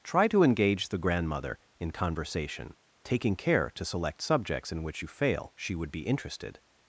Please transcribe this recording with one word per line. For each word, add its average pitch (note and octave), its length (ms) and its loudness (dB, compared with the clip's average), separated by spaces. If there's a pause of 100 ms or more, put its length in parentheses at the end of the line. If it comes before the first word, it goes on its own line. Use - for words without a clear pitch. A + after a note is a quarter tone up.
Try F#3+ 260 4
to G3 140 6
engage G#2 460 6
the G2 80 -2
grandmother E2 600 0 (220)
in E2 120 -4
conversation, D#2 800 -4 (300)
taking A#2 320 0
care G#2 400 0
to F#2+ 100 -8
select E2 360 -4
subjects G2 500 -2
in D#2+ 120 -4
which D#2 200 -6
you D#2 60 -10
fail - 480 -2
she - 200 -6
would D#2+ 160 -4
be D#2+ 100 -8
interested. - 580 -4 (300)